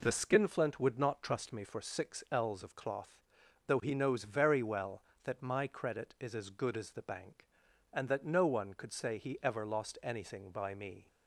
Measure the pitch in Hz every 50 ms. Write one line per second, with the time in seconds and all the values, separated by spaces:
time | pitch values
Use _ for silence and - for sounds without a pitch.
0 | - 156 - - - - - 220 208 - - 175 160 151 - - 127 135 113 123
1 | 143 143 143 _ - - 127 117 - - - 110 101 - - 110 - - - -
2 | 156 - - - - _ 147 123 113 110 104 92 101 - - - - 113 101 101
3 | 101 - - _ _ _ _ _ - - _ _ _ - 139 123 - 147 139 139
4 | 139 135 127 117 - 107 98 143 147 156 151 135 117 107 107 98 95 98 98 101
5 | _ _ _ _ _ - - - 131 131 127 135 143 131 - - - 123 107 110
6 | 117 _ - _ 135 117 113 110 101 98 98 - 135 123 117 113 104 - - -
7 | - - 98 92 95 92 - - _ _ _ _ _ _ _ _ _ _ - 147
8 | 131 123 139 139 - 151 160 180 185 156 127 110 98 98 95 - - 113 - -
9 | - 123 113 104 - 135 139 - - 135 107 110 107 107 110 107 110 - - -
10 | - 120 120 110 92 - - 101 98 92 90 107 98 98 98 101 101 95 90 95
11 | - _ _ _ _